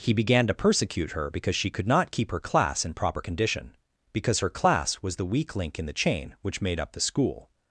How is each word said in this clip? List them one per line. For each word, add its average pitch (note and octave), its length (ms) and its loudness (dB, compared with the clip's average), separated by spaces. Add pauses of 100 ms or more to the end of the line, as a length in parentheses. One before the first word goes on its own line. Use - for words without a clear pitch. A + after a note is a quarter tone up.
He A#2+ 120 2
began A#2 340 4
to G2+ 80 2
persecute G#2 560 2
her D2+ 180 -4
because E2+ 260 0
she - 140 -2
could - 160 -4
not D3 240 2
keep - 220 -2
her F2 80 -2
class F2 480 0
in D#2+ 80 -6
proper - 260 -2
condition, F2 580 -2 (360)
because A2 260 0
her F#2 120 0
class A2+ 520 0
was F#2+ 140 -4
the G2 80 -2
weak A2+ 320 -2
link E2+ 200 -4
in D#2+ 100 -6
the D2 120 -6
chain D#2+ 440 -2
which - 180 -4
made F2 180 0
up D2 140 -6
the - 80 -10
school. - 480 -2 (220)